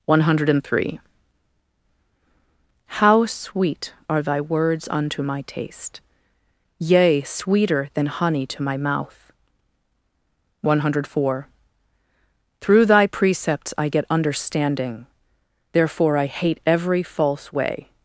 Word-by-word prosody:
One 155 0 +5
hundred 155 -3 +2
three - - -2 1.9
How 215 +2 +5
sweet 190 -7 -3 0.2
are 155 -1 0
thy 145 0 -1
words 160 +1 -1
unto 150 -1 -3
my 140 0 -5
taste! - - -10 0.8
yea, 175 -3 +5
sweeter 165 -1 0
than 145 -1 -1
honey 150 -3 -2
to 140 - -7
my 135 -1 -3
mouth! 145 +1 -5 1.3
One 150 0 +2
hundred 150 -1 -1
four 135 -2 -3 1.1
Through 220 +3 +6
thy 210 -1 +8
precepts 185 -6 -1
I 150 -1 -1
get 150 0 0
understanding: 145 -6 -1 0.7
therefore 160 -2 +2
I 140 -1 0
hate 165 +3 -3
every 175 +2 +2
false 150 -4 -3
way. - - -4
155 Hz, 110 wpm, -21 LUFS, 145-170 Hz, 1.9 s, thy